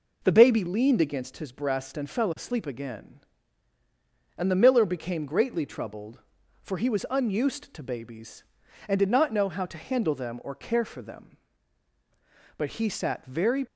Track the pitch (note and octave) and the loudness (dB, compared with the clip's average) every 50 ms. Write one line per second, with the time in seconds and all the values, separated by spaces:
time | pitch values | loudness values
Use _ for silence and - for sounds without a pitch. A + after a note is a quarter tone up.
0 | _ _ _ _ _ F#3+ D#3 G#3+ A#3+ C4 A3 A3+ F3+ E3+ F3+ A3 B3+ C#4 C4 F3 | _ _ _ _ _ 4 10 10 10 10 8 2 0 0 0 2 4 4 4 4
1 | E3 D3 D3 C3+ B2+ - - - D3+ C3+ - - D3 C#3 C3 C3+ C3 - - D#3 | 2 0 0 -6 -6 -8 -10 -10 -12 -12 -8 -4 -2 -2 -2 -2 -4 -6 -8 -8
2 | C#3+ D3 - A#3+ A3+ F#3+ D#3+ - - - B3 A#3 F3+ D3+ B2 A2+ C#3 C3+ A2+ - | -8 -6 -2 -2 -2 -2 -2 -6 -6 -4 -4 -4 -4 -6 -8 -8 -8 -8 -8 -10
3 | - - A#2+ C#3 _ _ _ _ _ _ _ _ _ _ _ _ _ _ _ _ | -14 -18 -20 -20 _ _ _ _ _ _ _ _ _ _ _ _ _ _ _ _
4 | _ _ _ _ _ _ _ - F3+ F#3+ F#3 F#3 A3 C4 C4+ B3 A3 E3 F3+ E3 | _ _ _ _ _ _ _ -4 0 0 4 6 6 8 8 6 2 2 0 -6
5 | - F3+ F#3 D#3+ D3+ C3+ D3 F#3 C4 C4 - F3 D3 - - - A#2+ G#2 G#2 G#2 | -4 -6 -4 -4 -4 -2 0 0 0 0 0 -4 -4 -4 -6 -8 -8 -6 -6 -10
6 | G#2 G#2+ A#2 - _ _ _ _ _ _ _ _ _ - G3 D3+ G3+ C4 A3+ F#3+ | -12 -12 -14 -18 _ _ _ _ _ _ _ _ _ -8 -4 -2 0 0 0 -2
7 | - - B3+ C4+ B3+ A3 F#3+ G#3 C4 C#4 - - - _ - - C3+ A#2+ B2 A#2 | -2 -2 -2 -2 0 0 0 0 0 0 -2 -4 -16 _ -16 -12 -8 -6 -6 -6
8 | A2+ A2 A#2 A2 A2+ - - - _ _ _ _ _ _ - - - - G3 F#3+ | -6 -10 -12 -14 -14 -16 -18 -20 _ _ _ _ _ _ -20 -20 -4 -2 2 2
9 | G3+ F#3+ A3+ C4+ D#4 - A3 G#3+ G3+ F#3+ D#3+ F#3 F#3 F3+ - D#3 - - C4 B3+ | 2 4 4 4 4 4 2 0 0 0 -2 -4 -6 -6 -8 -16 -6 -2 -2 0
10 | G#3 D#3+ C#3+ B2+ B2+ A#2+ A#2 A#2+ - C3 C#3 _ - - A3+ A#3+ A3 - - C3+ | 2 0 0 0 -4 -6 -6 -8 -8 -10 -10 _ -4 0 0 0 0 -2 -8 -12
11 | G#2+ G#2+ F#2+ - - - - _ _ _ _ _ _ _ _ _ _ _ _ _ | -12 -12 -14 -14 -18 -20 -20 _ _ _ _ _ _ _ _ _ _ _ _ _
12 | _ _ _ _ _ _ _ _ - - _ - D#3 C#3 - - A3+ G#3 - - | _ _ _ _ _ _ _ _ -20 -20 _ -6 -6 -6 -2 -2 -2 -2 -2 -2
13 | - D3 B2+ - - B2+ B2+ D3+ F#3 A3+ C4 C#4 C4+ - _ | -2 -2 -4 -4 -8 -8 -4 0 0 0 0 0 -4 -6 _